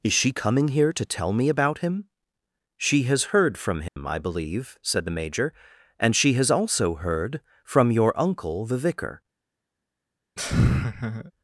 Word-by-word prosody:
"Is 110 Hz, -, +2 dB
she 130 Hz, -, +5 dB
coming 140 Hz, +2 st, +1 dB
here 150 Hz, +2 st, +3 dB
to -, -, -3 dB
tell 90 Hz, -, -3 dB
me 120 Hz, +7 st, +1 dB
about 150 Hz, -1 st, +2 dB
him?" 180 Hz, +4 st, -3 dB, 0.7 s
"She 145 Hz, -1 st, +2 dB
has 140 Hz, +9 st, +1 dB
heard 190 Hz, -7 st, +5 dB
from 95 Hz, -7 st, -4 dB
him, 70 Hz, -4 st, -11 dB
I 75 Hz, +3 st, -3 dB
believe," 85 Hz, -, -6 dB
said -, -, 0 dB
the 85 Hz, 0 st, -5 dB
Major, 80 Hz, -2 st, -3 dB, 0.5 s
"and 115 Hz, -1 st, +3 dB
she 140 Hz, -2 st, +6 dB
has 130 Hz, +1 st, +3 dB
also 200 Hz, -, +2 dB
heard 85 Hz, -, -4 dB, 0.2 s
from 130 Hz, -5 st, +4 dB
your 115 Hz, 0 st, +3 dB
uncle 170 Hz, -9 st, -2 dB
the 125 Hz, +2 st, -2 dB
vicar. 170 Hz, +4 st, -4 dB
125 Hz, 150 wpm, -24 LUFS, 90-150 Hz, 0.7 s, she